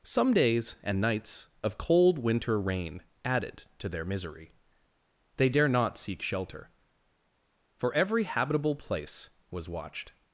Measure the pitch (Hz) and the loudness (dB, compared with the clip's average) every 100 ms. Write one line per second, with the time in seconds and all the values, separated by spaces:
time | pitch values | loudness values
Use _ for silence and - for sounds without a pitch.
0 | - - 254 208 127 117 113 - 101 98 | 0 2 4 4 4 2 -2 -6 -2 0
1 | 110 110 - - - _ 107 - - 170 | 2 0 -4 -12 -14 _ -4 -4 2 6
2 | 180 160 117 113 - 107 95 92 85 85 | 6 4 0 0 2 0 0 -2 -4 -10
3 | _ _ 120 127 - - - _ 98 82 | _ _ -2 -2 -2 -12 -20 _ -8 -6
4 | 85 98 87 78 80 _ _ _ _ _ | -4 -4 -6 -12 -20 _ _ _ _ _
5 | _ _ _ - 135 135 147 123 110 - | _ _ _ 0 2 4 4 4 2 -2
6 | - 90 - 95 95 - - _ _ _ | -8 -6 -4 -4 -6 -10 -18 _ _ _
7 | _ _ _ _ _ _ _ _ 123 147 | _ _ _ _ _ _ _ _ 0 2
8 | 190 226 202 120 131 151 147 143 - 87 | 2 0 0 0 0 0 0 -2 -4 -6
9 | 71 - - _ _ 90 82 82 76 - | -4 -10 -12 _ _ -8 -6 -8 -8 -12
10 | - _ _ | -14 _ _